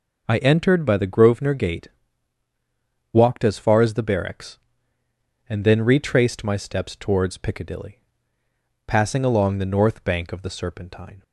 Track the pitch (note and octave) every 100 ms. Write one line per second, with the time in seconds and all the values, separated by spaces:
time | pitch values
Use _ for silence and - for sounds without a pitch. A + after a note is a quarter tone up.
0 | _ _ - A2+ B2+ D#3+ F#3+ F3+ C#3 G2+
1 | G2 A2 A2+ A#2 C#3 C3+ F#2 E2+ - _
2 | _ _ _ _ _ _ _ _ _ _
3 | _ A2+ A#2+ - A2+ - - G#2+ A#2 G#2+
4 | G#2+ F#2 F#2 - - - _ _ _ _
5 | _ _ _ _ _ G#2 G2+ A2 A2+ C#3
6 | - C3 A#2+ - G#2 G2+ - F#2+ - -
7 | - F#2+ F#2 - - - F2+ F2 F#2+ -
8 | _ _ _ _ _ _ _ _ - G#2+
9 | G#2+ C3+ B2+ A2+ G2 G2 F#2+ G2 G#2+ -
10 | - F2 F2 F#2+ F#2 - F2 - E2+ -
11 | E2+ G2 _